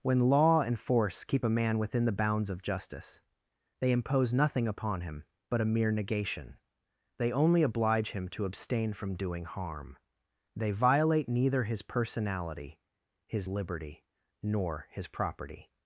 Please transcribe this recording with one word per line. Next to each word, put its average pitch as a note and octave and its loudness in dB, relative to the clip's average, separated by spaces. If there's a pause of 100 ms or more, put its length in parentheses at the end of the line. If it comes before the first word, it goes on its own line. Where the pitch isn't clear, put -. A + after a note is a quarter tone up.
When B2+ 4
law D#3 6
and A2+ 0
force A2+ 0
keep B2+ 0
a A2+ 2
man A2+ 2
within A#2 0
the A2+ 2
bounds G#2+ 0
of F#2 -6
justice, - -6 (600)
they B2+ 2
impose B2 2
nothing C3 2
upon G#2 -2
him D#2 -8 (240)
but A#2 0
a A2 2
mere A2 2
negation. G#2 -4 (600)
They A#2+ 0
only D#3+ 4
oblige A2+ 2
him F#2 -4
to G#2 -2
abstain A2 -2
from G2 -4
doing F2 -4
harm. D2+ -8 (580)
They A2 -2
violate D3 4
neither B2+ 2
his G#2+ -2
personality, F2+ -4 (460)
his F#2+ -4
liberty, F2 -4 (400)
nor F#2+ -2
his F#2+ -8
property. D2+ -8 (160)